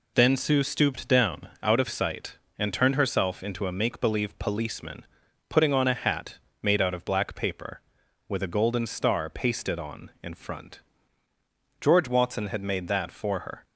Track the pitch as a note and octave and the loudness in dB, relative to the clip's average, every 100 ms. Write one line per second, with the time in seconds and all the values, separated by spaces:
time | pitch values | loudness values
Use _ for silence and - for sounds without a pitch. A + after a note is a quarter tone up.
0 | _ - B2 C3+ - D3 C3+ - D3 - | _ 4 4 4 2 2 2 2 0 0
1 | - B2+ G#2 D2+ - - G#2 A#2 C3 - | 2 4 4 -2 -12 -4 2 2 2 -2
2 | F2 - - - _ - G#2 - B2+ C3+ | -2 -2 -12 -18 _ -6 -4 2 2 4
3 | C3+ A#2+ F#2+ F#2 G2+ F#2+ F#2+ F#2 A#2 - | 0 2 0 -2 -8 -4 -4 -2 -4 0
4 | A#2 G#2+ G#2 - - G#2 A2+ - C3 - | 0 0 -4 -4 -4 -2 -4 -6 -10 -12
5 | - _ _ _ _ - D#3 C#3 C3 B2 | -16 _ _ _ _ 2 4 4 2 2
6 | G#2+ D#2+ - - _ _ G#2+ G#2 F#2 F2 | 0 -2 -8 -20 _ _ 0 2 2 -2
7 | - F#2+ G2+ - F#2+ - - - _ _ | -2 0 0 -4 -6 -4 -12 -12 _ _
8 | _ _ _ F#2+ F2+ G#2 A2+ A#2 A#2 - | _ _ _ -4 -2 0 0 0 -4 -2
9 | B2 F#2 D#2+ - B2 A#2 - E2 D2+ - | 0 0 -2 -2 -2 -2 -4 -4 -6 -10
10 | F2 _ F2 E2+ - E2+ - - _ _ | -16 _ -12 -10 -10 -10 -12 -20 _ _
11 | _ _ _ _ _ _ _ _ C#3+ F3 | _ _ _ _ _ _ _ _ 4 4
12 | B2+ B2 B2 - G#2 G2+ G2 F#2+ F2 G2+ | 4 2 2 -2 -4 -4 -2 -4 0 -2
13 | F2 - G#2 F#2+ - - _ | -2 -6 -4 -2 -4 -14 _